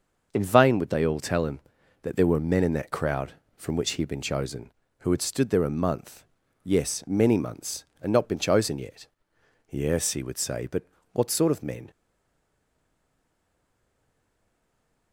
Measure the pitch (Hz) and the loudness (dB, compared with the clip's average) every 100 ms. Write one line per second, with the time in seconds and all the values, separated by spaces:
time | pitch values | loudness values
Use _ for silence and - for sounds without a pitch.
0 | _ _ _ 104 95 120 131 110 82 80 | _ _ _ -4 6 8 8 4 0 0
1 | 80 76 - 87 78 67 _ _ _ _ | 0 0 -2 -2 -2 -6 _ _ _ _
2 | 85 - 87 80 80 90 90 78 - - | -6 2 4 4 2 2 2 0 -4 -4
3 | 76 69 67 - _ _ - 80 - - | -2 -2 -6 -14 _ _ -6 -4 -4 -4
4 | 76 69 - 69 67 65 58 _ _ _ | -6 -6 -4 -4 -4 -8 -16 _ _ _
5 | 90 87 - - 123 95 76 78 90 76 | -2 0 -2 -2 2 2 2 0 0 -2
6 | - - _ _ _ _ 92 92 73 - | -8 -20 _ _ _ _ 0 0 0 -8
7 | - 98 117 104 64 53 - - _ _ | -4 2 4 4 0 -8 -12 -12 _ _
8 | 98 117 - 82 - 101 107 71 62 - | 0 0 0 -4 2 2 2 -6 -8 -16
9 | - _ _ _ _ _ _ 69 71 82 | -20 _ _ _ _ _ _ -4 0 0
10 | - 73 64 64 - 60 62 92 _ _ | -2 -6 -8 -8 -6 -6 -4 -6 _ _
11 | _ - 120 - 165 139 71 62 123 _ | _ -2 -2 0 0 0 -6 -10 -14 _
12 | _ _ _ _ _ _ _ _ _ _ | _ _ _ _ _ _ _ _ _ _
13 | _ _ _ _ _ _ _ _ _ _ | _ _ _ _ _ _ _ _ _ _
14 | _ _ _ _ _ _ _ _ _ _ | _ _ _ _ _ _ _ _ _ _
15 | _ | _